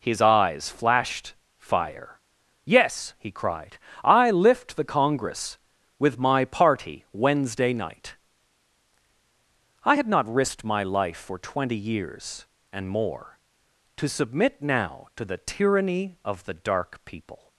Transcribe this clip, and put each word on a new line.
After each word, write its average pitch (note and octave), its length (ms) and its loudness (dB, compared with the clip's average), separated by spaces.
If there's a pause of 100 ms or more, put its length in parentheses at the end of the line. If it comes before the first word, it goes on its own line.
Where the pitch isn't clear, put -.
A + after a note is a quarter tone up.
His A2+ 180 -2
eyes G#2 500 4
flashed - 680 -2 (220)
fire. - 600 -4 (460)
"Yes!" G3 540 2
he G#2+ 120 -10
cried. E2 460 -6 (260)
"I A#3 280 6
lift G#3 440 4
the D#3 80 -2
Congress C#3+ 760 -2 (400)
with C3+ 180 2
my C3 260 4
party B2+ 720 2
Wednesday B2+ 580 0
night. - 460 -8 (1700)
I C#4+ 120 4
had C#4+ 140 0
not E3 180 2
risked B2 380 -2
my G#2+ 200 -2
life F#2+ 340 -2
for - 200 -10
twenty C3 380 -4
years G#2 720 -8 (260)
and F#2+ 160 -8
more F#2+ 500 -6 (600)
to D3+ 100 -4
submit C#3+ 540 -2
now A#2 540 -4
to A2+ 100 -8
the F#2 100 -6
tyranny G3 880 -2
of G2+ 220 -8
the F#2+ 80 -8
Dark F2+ 500 -4
People. - 440 -18 (100)